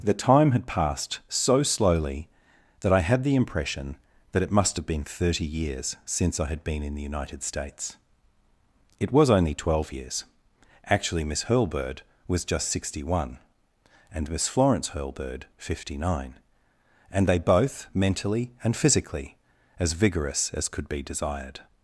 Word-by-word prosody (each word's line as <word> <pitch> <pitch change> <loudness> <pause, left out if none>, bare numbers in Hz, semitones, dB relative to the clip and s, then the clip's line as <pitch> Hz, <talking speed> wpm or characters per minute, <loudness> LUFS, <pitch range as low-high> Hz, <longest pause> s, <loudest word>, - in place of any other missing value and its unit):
The 100 -1 +3
time 145 +3 +7
had 125 - +1
passed 70 -4 -2
so 130 0 +4
slowly 85 - +2 0.5
that 100 -2 +3
I 95 - +7
had 125 +6 +2
the 140 0 +3
impression 70 - -2 0.3
that - - +2
it - - -1
must - - +3
have - - -6
been 80 -3 -3
thirty 85 +2 -1
years 75 -4 -4
since 85 -2 0
I 80 - -1
had 80 0 -7
been 75 -3 -4
in 75 0 -7
the 75 - -8
United 70 -1 -8
States. - - -6 1.0
It - - -1
was 150 +1 +7
only 90 -9 +5
twelve 80 -3 -1
years. 65 -2 -6 0.6
Actually 80 -2 +1
Miss 75 0 -2
Hurlbird 65 +1 0 0.3
was 90 -1 -1
just - - -1
sixty 75 - -3
one 75 -7 -3 0.7
and 80 0 -6
Miss 80 - +1
Florence 130 -2 +3
Hurlbird 65 -2 -8
fifty 70 - -8
nine, 70 -5 -3 0.7
and 95 0 +1
they 90 -1 +5
both, 135 - +3
mentally 100 +5 0
and 115 +1 +2
physically, 110 - +2 0.4
as 85 -3 +1
vigorous 80 -6 +1
as - - 0
could - - -8
be 70 -2 -5
desired. 70 -1 -6
80 Hz, 155 wpm, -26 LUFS, 75-100 Hz, 1.0 s, time